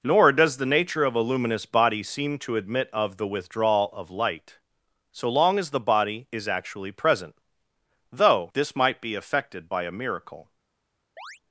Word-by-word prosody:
Nor 210 -8 +7
does 155 -1 +4
the 135 - -3
nature 155 +4 +2
of 130 - +1
a 115 - +1
luminous 115 -2 -2
body 115 -2 +3
seem 145 +6 -5
to 120 -3 -5
admit 115 +5 -2
of 105 -3 -3
the 105 - -4
withdrawal 105 +2 0
of - - -12
light, - - -4 0.5
so 120 - -5
long 170 +10 +4
as 180 -5 -4
the 135 - -2
body 105 +2 0
is 110 -3 -7
actually 95 +1 -5
present; - - 0 0.8
though 85 - +4
this 145 +1 -2
might 130 -1 +2
be 115 -2 -6
effected 85 -5 -4
by 90 - -3
a 85 - -7
miracle. - - -8
115 Hz, 165 wpm, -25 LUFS, 105-140 Hz, 0.8 s, Nor